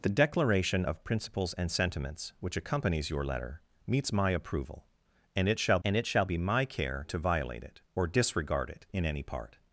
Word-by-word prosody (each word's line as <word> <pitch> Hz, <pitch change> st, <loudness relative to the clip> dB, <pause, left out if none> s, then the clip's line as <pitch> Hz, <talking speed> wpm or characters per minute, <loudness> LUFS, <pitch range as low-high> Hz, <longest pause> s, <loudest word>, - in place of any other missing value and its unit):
The -, -, +2 dB
declaration 100 Hz, -, +4 dB
of 80 Hz, -2 st, -3 dB
principles 105 Hz, -5 st, -2 dB
and 90 Hz, -1 st, -3 dB
sentiments 85 Hz, -3 st, -1 dB
which 90 Hz, 0 st, -4 dB
accompanies 80 Hz, -, -1 dB
your 70 Hz, -2 st, -1 dB
letter 70 Hz, +3 st, -5 dB, 0.2 s
meets 130 Hz, +4 st, +1 dB
my 100 Hz, -3 st, +3 dB
approval, 75 Hz, -6 st, -4 dB, 0.5 s
and 95 Hz, -1 st, +3 dB
it 110 Hz, +2 st, +3 dB
shall 95 Hz, -, +5 dB
and 100 Hz, 0 st, +2 dB
it 115 Hz, +1 st, +2 dB
shall 100 Hz, -, +4 dB
be 90 Hz, -2 st, -2 dB
my 115 Hz, +10 st, +2 dB
care 70 Hz, -, -4 dB
to 90 Hz, -, -2 dB
violate 75 Hz, -8 st, -1 dB
it, -, -, -18 dB
or 90 Hz, -2 st, +1 dB
disregard 100 Hz, -6 st, +1 dB
it -, -, -15 dB
in 95 Hz, -3 st, 0 dB
any 75 Hz, -3 st, -2 dB
part. -, -, -9 dB
90 Hz, 190 wpm, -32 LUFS, 75-100 Hz, 0.5 s, shall